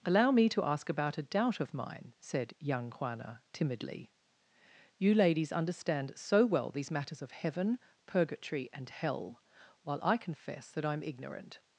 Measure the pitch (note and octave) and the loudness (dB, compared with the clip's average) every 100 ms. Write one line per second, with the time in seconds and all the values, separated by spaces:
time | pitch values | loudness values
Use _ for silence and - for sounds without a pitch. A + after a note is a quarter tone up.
0 | F#3+ F#3+ B3+ B3 A3+ G#3 C#3+ D3 - D3 | 4 4 6 6 6 4 0 -2 -2 -2
1 | D3 D3+ C#3+ G3 A#3+ - C#3 C#3 B2 B2 | -2 -4 -2 0 0 -2 -4 -4 -8 -10
2 | B2 _ - C#3+ A#2 - C#3+ B2+ A#2+ - | -16 _ -6 -4 -4 -6 -4 -2 -4 -6
3 | C3 A#2 A2+ A#2 _ - D3+ A#2+ - - | -6 -6 -10 -14 _ -2 -2 -2 -6 -10
4 | - _ _ _ _ _ _ - - _ | -14 _ _ _ _ _ _ -20 -20 _
5 | F#3+ G#3+ F3+ D#3+ D3+ E3 E3 F3 - D3 | 4 6 6 4 0 0 -2 -2 -2 0
6 | C3+ - - G3+ A#3+ D#3+ A#2+ C#3+ C#3 D3+ | -2 -8 4 6 6 4 0 -6 -4 -4
7 | C#3 D#3+ - - E3 F3 G3 B3 _ _ | -4 -10 -12 -4 -4 0 0 -2 _ _
8 | - F#3+ D#3+ - - D3+ B2+ - B2+ - | -2 2 2 -2 -6 -6 -6 -10 -12 -4
9 | D#3 C3 F#3 A#3+ _ - - _ D#3 C#3+ | -2 -2 -6 -12 _ -20 -20 _ -6 -2
10 | - A#3 - D#3 - C#3+ - - D3+ D3+ | 0 0 -2 -8 -8 -12 -8 -4 -2 -2
11 | D#3 B2+ C3+ - - - _ | -6 -8 -10 -10 -12 -20 _